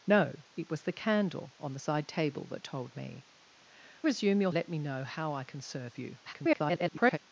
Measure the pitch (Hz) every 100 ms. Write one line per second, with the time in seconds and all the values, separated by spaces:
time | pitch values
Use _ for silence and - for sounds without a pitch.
0 | - 208 139 127 - - 165 156 - -
1 | 220 214 190 151 131 - 143 135 - 151
2 | 151 - 151 143 - - - 139 127 135
3 | 135 - - - - - - - - -
4 | 311 247 202 202 190 170 - 160 147 131
5 | 131 - 156 143 127 143 - 139 123 -
6 | 123 - - - 220 - 151 170 175 -
7 | 240 156 -